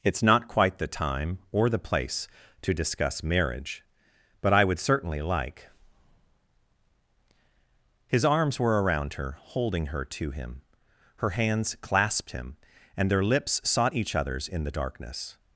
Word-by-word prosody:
It's - - +1
not 110 +2 +7
quite 95 -4 +3
the - - -3
time 75 +7 -4
or 110 +4 +3
the 110 - 0
place - - -2 0.3
to - - 0
discuss - - -2
marriage, 80 -5 -1 0.6
but 100 - +2
I 100 0 +8
would 90 -3 0
certainly 90 - +1
like" 85 0 -4 2.4
His 125 +1 +2
arms 150 -3 +3
were 110 -4 +3
around 75 -6 0
her, 70 +2 -7
holding 105 -11 -3
her 70 -2 -5
to 80 -3 -6
him. 65 -1 -11 0.5
Her - - -1
hands 110 -1 0
clasped - - +2
him 65 +3 -10 0.4
and 95 -1 +2
their 95 -1 +3
lips 130 +8 +2
sought 120 +1 +3
each 110 -5 -2
other's 70 0 -2
in 80 -1 -5
the 75 - -5
darkness. - - -7
95 Hz, 145 wpm, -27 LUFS, 75-110 Hz, 2.4 s, I